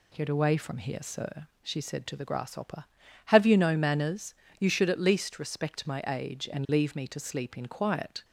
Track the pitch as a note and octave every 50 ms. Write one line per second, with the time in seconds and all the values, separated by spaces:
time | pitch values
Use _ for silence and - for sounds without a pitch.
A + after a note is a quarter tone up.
0 | _ _ - - D3+ C#3+ C#3+ D3 D3+ D3+ D#3 D#3 - - - C3+ F#2 B2 - -
1 | - - - - - - - - D#3 _ _ _ _ - - D#3 C#3 - - C3+
2 | B2+ - D3+ C#3 C#3+ - C#3 C3 A#2+ - - - - - - - - _ _ _
3 | - - - - _ - A3+ A3 G3+ A3 A3 G3 F3 D#3+ D#3+ D#3 D3+ D3 D3 D3
4 | D3 D3+ F3+ G#3+ - - - _ _ - - _ G3 F#3 - - G3+ F3 F3+ D#3
5 | F3+ F#3 G3+ F3+ - - - - D3 - - - D#3+ D3+ - - - D3+ C3+ C3+
6 | - - C3+ B2+ C3 - - C3+ - - - C#3+ C3+ - D3+ D3+ D3+ C#3+ - D3
7 | C3 - - D3 - - - C3+ B2 A#2+ - C3 B2 B2 - - G#3 G#3+ F#3 -
8 | - - _ - - _